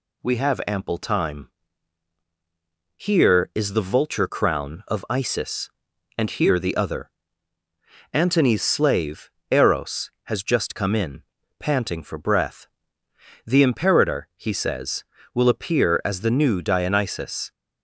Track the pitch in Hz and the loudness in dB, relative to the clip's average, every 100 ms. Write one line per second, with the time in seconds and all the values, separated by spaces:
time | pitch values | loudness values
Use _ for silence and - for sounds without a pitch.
0 | _ _ 120 120 139 131 - 101 87 87 | _ _ -2 0 0 -2 -2 -4 -4 -6
1 | - 104 80 73 69 _ _ _ _ _ | -2 -2 -2 -6 -14 _ _ _ _ _
2 | _ _ _ _ _ _ _ _ _ _ | _ _ _ _ _ _ _ _ _ _
3 | - 202 110 90 85 110 101 101 92 123 | 0 4 6 6 2 -4 -2 -2 0 0
4 | 151 - 92 - 95 76 71 82 - 104 | 0 -2 -2 0 0 0 -4 -10 -6 -6
5 | - 127 131 - - - - _ _ _ | -2 -4 -2 -6 -6 -8 -12 _ _ _
6 | _ - 110 - 156 90 92 - 95 73 | _ -6 -6 0 2 2 0 -2 -2 -4
7 | - _ _ _ _ _ _ _ _ - | -8 _ _ _ _ _ _ _ _ -20
8 | _ 135 175 170 135 107 - - 147 104 | _ 0 2 2 2 2 -2 0 2 2
9 | 76 78 - _ _ 139 120 73 - - | -2 -8 -18 _ _ 4 4 4 -4 -12
10 | - _ - 107 - 117 - - 98 107 | -12 _ -6 -6 0 -2 -2 -4 0 0
11 | 80 69 _ _ _ _ - 139 113 82 | -2 -8 _ _ _ _ -2 -2 -2 -6
12 | - 78 107 101 73 - - _ _ _ | -6 -6 0 0 0 -6 -20 _ _ _
13 | _ _ - - - 135 135 120 185 165 | _ _ -20 -20 0 4 4 2 2 4
14 | 85 71 - _ 110 104 - 65 67 - | 2 0 -8 _ -6 -4 -4 -4 -8 -10
15 | _ _ - 120 123 117 - 160 92 85 | _ _ -8 2 2 2 -2 2 2 2
16 | - 92 113 127 147 95 87 92 90 101 | -2 -2 -2 2 2 0 0 0 2 0
17 | 101 - 69 - - _ _ _ | -2 -8 -8 -10 -12 _ _ _